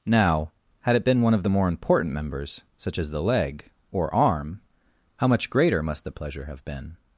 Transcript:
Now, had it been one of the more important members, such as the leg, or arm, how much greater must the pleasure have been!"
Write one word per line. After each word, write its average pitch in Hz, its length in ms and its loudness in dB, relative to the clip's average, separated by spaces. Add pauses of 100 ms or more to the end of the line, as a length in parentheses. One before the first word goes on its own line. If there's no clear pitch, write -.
Now, 90 460 4 (300)
had 120 140 2
it 120 100 0
been 127 160 4
one 113 140 6
of 95 80 0
the 101 60 2
more 98 200 2
important 85 460 0
members, 71 500 -6 (140)
such - 200 -6
as 80 140 -4
the 76 120 -4
leg, 85 460 -2 (220)
or 92 240 -2
arm, 90 460 0 (560)
how 135 100 0
much 123 220 2
greater 127 340 2
must 76 220 -6
the - 60 -8
pleasure 69 340 -10
have 71 180 -14
been!" 71 320 -12 (220)